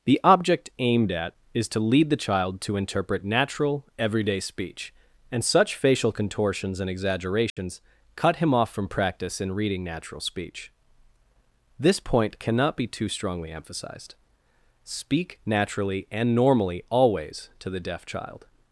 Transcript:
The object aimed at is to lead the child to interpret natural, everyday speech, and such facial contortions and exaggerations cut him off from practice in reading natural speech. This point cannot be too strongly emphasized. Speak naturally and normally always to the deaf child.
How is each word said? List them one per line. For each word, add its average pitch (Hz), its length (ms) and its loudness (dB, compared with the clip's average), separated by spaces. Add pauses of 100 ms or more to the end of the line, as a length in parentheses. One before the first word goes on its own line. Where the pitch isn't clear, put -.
The 127 180 6
object 180 560 4
aimed 117 320 4
at 85 220 -4 (200)
is 117 160 0
to - 100 -2
lead 131 300 4
the 147 60 4
child 95 460 -2
to 101 160 -2
interpret 98 460 -2
natural, 139 640 0 (140)
everyday 104 400 0
speech, - 540 -10 (380)
and 120 140 -2
such 196 300 4
facial 131 360 4
contortions 98 680 -2
and 95 100 -2
exaggerations 92 920 -4 (340)
cut 165 220 2
him 151 180 2
off 117 160 2
from 98 160 -6
practice 92 540 -4
in 95 140 -4
reading 98 300 -2
natural 82 360 -10
speech. - 520 -10 (1080)
This 160 200 4
point 113 400 0
cannot 127 360 0
be 123 120 -4
too - 200 -4
strongly 87 440 -6
emphasized. - 640 -14 (680)
Speak - 600 -4
naturally 101 640 0
and 117 260 2
normally 117 540 4
always 104 600 2 (100)
to 98 100 -8
the 92 100 -4
deaf 87 260 -8
child. - 400 -10 (260)